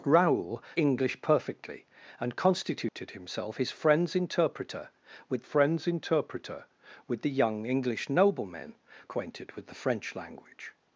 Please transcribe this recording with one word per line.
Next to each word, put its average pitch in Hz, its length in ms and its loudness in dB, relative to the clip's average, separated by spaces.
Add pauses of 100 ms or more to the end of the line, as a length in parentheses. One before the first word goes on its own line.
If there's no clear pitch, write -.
Raoul 135 580 4 (120)
English 131 460 2
perfectly, - 640 0 (340)
and 123 160 -4
constituted - 760 0
himself 101 480 -8
his 127 140 -2
friend's 160 440 2
interpreter - 760 -2 (400)
with 123 140 -2
friend's 147 460 2
interpreter 160 800 -2 (420)
with 120 140 -4
the 151 100 -2
young 113 340 2
English 127 440 -2
noblemen, 131 680 0 (240)
acquainted - 520 -8
with 101 140 -12
the - 80 -18
French - 400 -4
language. - 600 -14 (220)